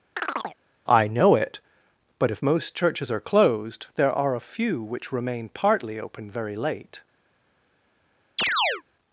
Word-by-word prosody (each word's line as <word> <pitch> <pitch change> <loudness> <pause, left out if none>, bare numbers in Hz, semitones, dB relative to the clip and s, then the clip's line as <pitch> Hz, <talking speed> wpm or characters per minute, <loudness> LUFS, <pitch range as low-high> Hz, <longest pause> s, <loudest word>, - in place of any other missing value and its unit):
I 110 -2 +6
know 120 +3 +6
it, - - -2 0.6
but - - +1
if - - -6
most 155 +4 0
churches 155 -7 -1
are 110 - -1
closed, 110 - +2
there 135 - +3
are 140 -2 0
a 120 - -8
few 225 - -3
which 115 +3 -8
remain 120 -3 -5
partly 200 - 0
open 110 -1 -12
very 105 -1 -6
late. 115 - -6
120 Hz, 125 wpm, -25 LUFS, 110-140 Hz, 0.6 s, I